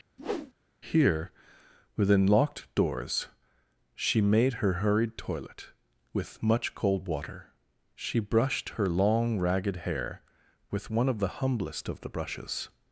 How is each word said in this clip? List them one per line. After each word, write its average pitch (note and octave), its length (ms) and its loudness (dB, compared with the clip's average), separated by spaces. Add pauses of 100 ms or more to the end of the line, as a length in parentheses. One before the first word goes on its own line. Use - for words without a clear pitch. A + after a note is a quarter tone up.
(920)
Here, F2 400 2 (640)
within G2 320 4
locked A2 480 2
doors, C#2+ 540 -2 (680)
she - 260 2
made A2 340 4
her F#2+ 200 2
hurried G#2+ 420 0
toilet, - 520 -8 (440)
with - 300 -4
much A2 320 0
cold G2 320 0
water. E2 460 -6 (420)
She - 240 -4
brushed A2+ 520 0
her G2 180 0
long, G#2+ 500 2
ragged F#2 380 0 (100)
hair C2+ 360 -4 (500)
with G2+ 180 -4
one A#2+ 180 2
of A2+ 120 -2
the F#2+ 180 -2
humblest A2 480 -2
of D#2+ 140 -6
the - 80 -8
brushes. - 600 -6 (220)